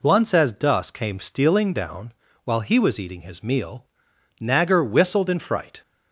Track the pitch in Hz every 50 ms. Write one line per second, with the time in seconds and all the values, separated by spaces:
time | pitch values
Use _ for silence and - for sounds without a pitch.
0 | - 143 175 220 226 - - 170 156 123 104 _ - 151 123 92 87 - - -
1 | 113 107 98 95 - - _ - 135 151 185 208 214 196 170 110 90 78 80 90
2 | 107 117 _ _ _ _ _ _ _ - 117 113 104 104 135 254 226 147 110 -
3 | 95 87 92 87 - 92 85 - - 113 135 131 90 80 107 123 _ _ _ _
4 | _ _ _ _ _ _ _ _ 110 113 131 151 175 165 190 175 147 110 101 143
5 | 185 - - 208 190 170 180 170 - - 113 80 - - - - _ _ _ _
6 | _ _